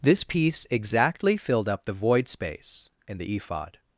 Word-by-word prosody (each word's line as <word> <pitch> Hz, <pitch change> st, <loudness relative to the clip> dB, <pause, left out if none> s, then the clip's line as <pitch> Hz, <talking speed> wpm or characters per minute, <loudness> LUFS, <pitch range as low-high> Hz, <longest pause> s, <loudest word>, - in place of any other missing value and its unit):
This 165 Hz, +8 st, +5 dB
piece 160 Hz, -2 st, +3 dB
exactly 120 Hz, -, +2 dB
filled 115 Hz, -, -2 dB
up 100 Hz, -1 st, -5 dB
the 110 Hz, -, -6 dB
void 120 Hz, +5 st, 0 dB
space -, -, -4 dB, 0.2 s
in 100 Hz, -, -12 dB
the 90 Hz, -, -10 dB
ephod. 105 Hz, -1 st, -9 dB
120 Hz, 165 wpm, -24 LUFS, 105-160 Hz, 0.2 s, This